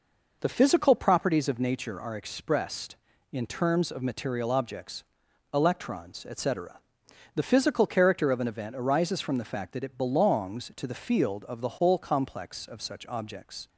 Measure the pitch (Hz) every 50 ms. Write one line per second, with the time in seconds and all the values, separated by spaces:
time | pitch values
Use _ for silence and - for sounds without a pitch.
0 | _ _ _ _ _ _ _ _ - - - - 262 277 - 294 - 285 254 -
1 | - - 185 165 - 185 165 156 135 139 127 117 127 123 127 - - 117 98 82
2 | - 117 110 104 - - - - - - 156 127 90 - - - - - - _
3 | _ _ _ _ _ _ - 131 120 - - - 175 170 170 170 170 - - 127
4 | 127 127 113 - - 139 123 120 117 117 127 135 127 - 107 92 92 - - -
5 | _ _ _ _ _ _ _ _ _ _ - 143 151 170 175 - - - 104 87
6 | 85 87 - - - - - - - 139 123 98 87 85 - - _ _ _ _
7 | _ _ - - - - _ 160 147 - 247 269 262 311 240 - 214 - - 185
8 | 180 185 185 - 156 139 131 120 123 120 104 113 104 110 123 135 123 135 139 156
9 | 175 170 196 156 - - 139 123 113 - - 104 92 - - 127 135 131 - -
10 | 131 123 131 151 202 208 147 113 95 92 101 123 - - - - - 123 127 -
11 | - - 240 214 139 104 98 104 - - 123 117 120 120 - - 175 175 185 170
12 | - - 151 139 135 - - - 90 - - - - - 120 107 - - 104 -
13 | - - 123 117 107 107 107 95 - _ - - - _ _